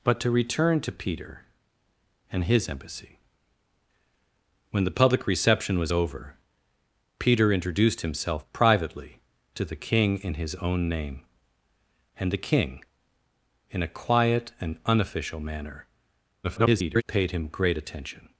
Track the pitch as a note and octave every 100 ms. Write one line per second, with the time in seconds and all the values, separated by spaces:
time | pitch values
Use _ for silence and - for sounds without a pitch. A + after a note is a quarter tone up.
0 | - A#2 B2 A#2+ A#2+ - E3 D#3+ - -
1 | - D#2+ - - _ _ _ _ _ _
2 | _ _ _ F#2+ F2 A#2 - C#2+ - -
3 | - _ _ _ _ _ _ _ _ _
4 | _ _ _ _ _ _ _ G#2 F#2 -
5 | B2+ A#2+ - F#2 - A2 - F#2 E2 F2
6 | E2+ C2+ - - _ _ _ _ _ _
7 | _ _ - A#2 G#2+ G2 F2 E2 A2 -
8 | E2 D2+ - D#2 - - A#2 G#2+ D#2+ -
9 | - - _ _ _ - F#2+ D#2+ - A#2
10 | G#2 G2 F#2+ D#2 E2 E2+ F2+ F2+ E2+ E2
11 | D2 C2+ _ _ _ _ _ _ _ _
12 | _ - F#2 F#2+ - D3 D2 C2 - _
13 | _ _ _ _ _ _ _ F#2+ E2+ -
14 | - A#2+ A#2 A#2+ - _ E2+ D#2+ - A2+
15 | F#2+ D#2+ D2 D#2+ D2+ D2+ D2 C#2+ - _
16 | _ _ _ _ F#2 - A2+ G#2+ F2 A#2
17 | - G2+ F#2 F2+ D#2 - F#2 D#2 - D2
18 | C#2+ - -